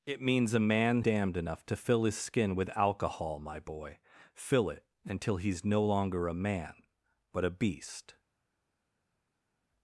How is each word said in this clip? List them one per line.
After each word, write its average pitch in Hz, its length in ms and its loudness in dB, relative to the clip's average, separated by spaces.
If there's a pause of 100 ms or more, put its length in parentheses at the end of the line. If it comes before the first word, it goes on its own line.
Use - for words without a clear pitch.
"It 139 120 -6
means 127 360 2
a 107 140 4
man 117 340 4
damned 104 360 2
enough 82 300 -4
to 104 100 -2
fill 117 280 2
his 104 120 2
Skin 104 380 0
with 92 220 0
alcohol, 87 640 0
my 76 180 -10
boy, 76 400 -12 (340)
fill 113 380 0
it - 160 -14 (180)
until 98 320 -2
he's 90 280 -4
no 104 200 2
longer 98 440 0
a 85 60 -4
man 90 420 -4 (560)
but 90 120 -2
a 87 60 2
beast." - 640 -6 (1700)